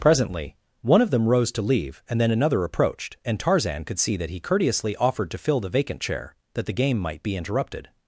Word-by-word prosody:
Presently 100 Hz, -, +3 dB, 0.2 s
one 180 Hz, -, +6 dB
of 240 Hz, -, +2 dB
them 115 Hz, -2 st, +2 dB
rose 120 Hz, -1 st, +4 dB
to 115 Hz, -2 st, -3 dB
leave, 105 Hz, -, -1 dB
and 115 Hz, 0 st, 0 dB
then 115 Hz, 0 st, +4 dB
another 120 Hz, -, +2 dB
approached, 85 Hz, -, -1 dB
and -, -, -1 dB
Tarzan -, -, +1 dB
could -, -, -7 dB
see 105 Hz, -, +3 dB
that 85 Hz, -3 st, -5 dB
he 90 Hz, -, -7 dB
courteously 120 Hz, -, +1 dB
offered 125 Hz, +1 st, 0 dB
to -, -, -5 dB
fill 150 Hz, -3 st, +1 dB
the 95 Hz, -5 st, -5 dB
vacant 135 Hz, +8 st, -1 dB
chair, -, -, -5 dB, 0.2 s
that -, -, -4 dB
the -, -, -3 dB
game 130 Hz, 0 st, +1 dB
might 80 Hz, -6 st, -5 dB
be 105 Hz, -3 st, -3 dB
interrupted. 85 Hz, -3 st, -4 dB
115 Hz, 225 wpm, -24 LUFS, 95-135 Hz, 0.2 s, one